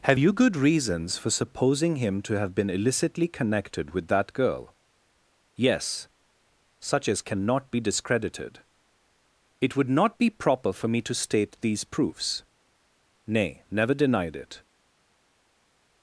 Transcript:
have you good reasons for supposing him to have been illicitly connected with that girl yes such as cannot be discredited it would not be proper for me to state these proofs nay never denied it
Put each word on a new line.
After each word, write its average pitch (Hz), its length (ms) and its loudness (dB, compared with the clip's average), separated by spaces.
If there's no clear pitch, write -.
have 135 140 6
you 147 140 6
good 226 240 4
reasons 131 600 0
for - 120 -4
supposing 143 680 0
him 101 240 0
to 110 140 -4
have 101 200 -2
been 101 140 0
illicitly 135 580 0
connected 104 640 -2
with 85 160 -4
that 101 260 0
girl 80 400 -2
yes 110 500 0
such - 300 -2
as 101 120 0
cannot 107 480 -2
be 120 120 -2
discredited 104 800 -4
it 131 160 0
would 135 140 2
not 165 280 2
be 233 120 2
proper 131 420 0
for - 160 -6
me 117 140 0
to 123 120 -6
state - 460 0
these 107 240 -2
proofs - 600 -4
nay 107 420 0
never 113 240 0
denied 113 440 0
it - 240 -16